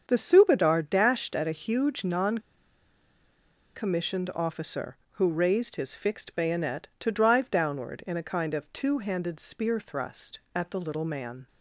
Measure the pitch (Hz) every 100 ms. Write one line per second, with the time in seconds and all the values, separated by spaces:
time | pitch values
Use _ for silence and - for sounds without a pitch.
0 | - 247 - 370 403 240 160 165 156 190
1 | 220 254 - - 151 160 - 240 285 269
2 | 185 175 196 226 _ _ _ _ _ _
3 | _ _ _ _ _ _ _ - 214 170
4 | - 185 180 - 165 - 160 143 - -
5 | _ - 185 160 175 214 240 - 139 -
6 | 202 214 - - 165 170 151 131 - _
7 | 226 208 220 240 254 180 156 143 120 -
8 | - 170 - 180 160 147 - - 269 285
9 | 208 185 175 156 - - 226 226 - 139
10 | 127 - - - _ 175 175 190 160 151
11 | 160 143 120 127 131 _